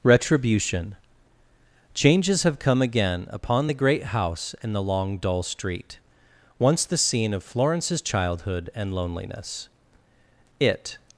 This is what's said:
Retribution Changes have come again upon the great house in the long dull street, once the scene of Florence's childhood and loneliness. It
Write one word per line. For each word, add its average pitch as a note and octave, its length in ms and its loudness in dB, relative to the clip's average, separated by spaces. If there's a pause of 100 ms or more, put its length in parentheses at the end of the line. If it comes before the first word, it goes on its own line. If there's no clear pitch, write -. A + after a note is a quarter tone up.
Retribution A2+ 920 2 (960)
Changes F3 480 4
have D#3+ 160 0
come C3 240 2
again G#2 480 0
upon A#2+ 400 -2
the D3+ 60 -2
great C3+ 320 0
house F#2 580 -4
in A2+ 80 -6
the G2+ 100 -2
long G2 360 -2
dull F#2 260 -2
street, - 560 -8 (580)
once C#3+ 280 4
the - 120 -2
scene A2 360 0
of F#2+ 100 -4
Florence's D#3+ 580 -2
childhood F2 760 -2
and G2 160 -4
loneliness. - 720 -8 (960)
It - 380 0 (200)